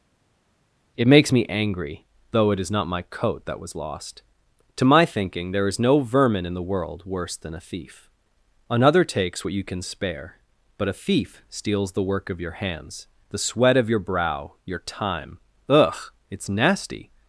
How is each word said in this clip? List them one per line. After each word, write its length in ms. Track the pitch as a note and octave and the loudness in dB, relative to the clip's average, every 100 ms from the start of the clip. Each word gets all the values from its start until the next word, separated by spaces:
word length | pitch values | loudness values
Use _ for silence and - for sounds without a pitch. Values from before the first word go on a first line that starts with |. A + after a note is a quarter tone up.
| _ _ _ _ _ _ _ _ _ - | _ _ _ _ _ _ _ _ _ 2
It 120 | A#2+ | 8
makes 260 | D3 D3 | 8 8
me 140 | B2+ - | 2 2
angry 580 | G2+ G#2+ F2+ D2 E2 _ _ _ | -2 -2 -4 -8 -10 _ _ _
though 180 | A2+ G#2+ | 2 2
it 100 | G2 | 0
is 100 | F2 | -2
not 180 | G#2 E2 | -2 -2
my 140 | F2+ | -6
coat 420 | - - A2+ D2 | -8 -4 -4 -4
that 160 | - A#1+ | -8 -12
was 160 | F#2 E2 | -10 -10
lost. 460 | D2 C#2+ - - _ _ _ _ _ - | -8 -10 -14 -20 _ _ _ _ _ 0
To 100 | C3 | 6
my 180 | D3+ | 6
thinking 480 | E3+ A2 F#2+ E2+ F2 | 4 0 -4 -6 -4
there 160 | G2 G2 | -2 -2
is 100 | F#2+ | 0
no 220 | A#2+ D3 | 2 2
vermin 460 | B2 C3 C3 G2+ F2 | 2 2 4 2 -2
in 80 | |
the 160 | F2+ F2+ | -6 -4
world 320 | G2 D#2 D#2+ | -4 -6 -10
worse 320 | F#2+ F#2 E2+ - | -8 -6 -6 -10
than 180 | D#2+ | -12
a 60 | E2 | -12
thief. 480 | - F#2 C2+ - _ _ _ _ _ _ _ | -12 -12 -12 -20 _ _ _ _ _ _ _
Another 340 | A#2+ C3+ F3 | 4 6 6
takes 400 | D#3+ A2+ F#2 - | 2 0 -2 -4
what 100 | F#2 | -4
you 120 | G2 | -4
can 180 | F#2+ F#2 | -4 -8
spare, 540 | F2+ - F#2+ D2+ E2 _ _ _ _ _ | -8 -6 -6 -6 -12 _ _ _ _ _
but 100 | G2 | -4
a 60 | |
thief 480 | - - F#3 - - _ | -2 0 0 0 -12 _
steals 440 | - G#2+ G2+ G2 | -8 -2 -2 -2
the 100 | G#2 | -2
work 260 | F#2+ G2 - | -2 -4 -4
of 100 | F2 | -8
your 200 | E2+ - | -8 -6
hands, 480 | G2 D#2 C#2 - - _ _ | -6 -6 -12 -18 -20 _ _
the 60 | G#2 | -8
sweat 380 | - A2 B2+ C3 | -6 2 4 4
of 140 | A2+ | 2
your 80 | A2+ | -2
brow, 540 | F2+ F#2 E2+ C#2+ D#2 _ | -2 -2 -2 -4 -10 _
your 140 | - F2 | -10 -10
time... 600 | - - G#2 E2+ C#2+ F2 _ _ - | -10 -6 -4 -4 -8 -18 _ _ 2
Ugh, 260 | D3 G2 - - _ _ | 4 4 0 -16 _ _
it's 180 | G2 - | -12 -6
nasty! 640 | G2+ D3 G3 - A1 - _ | 0 2 0 -6 -14 -16 _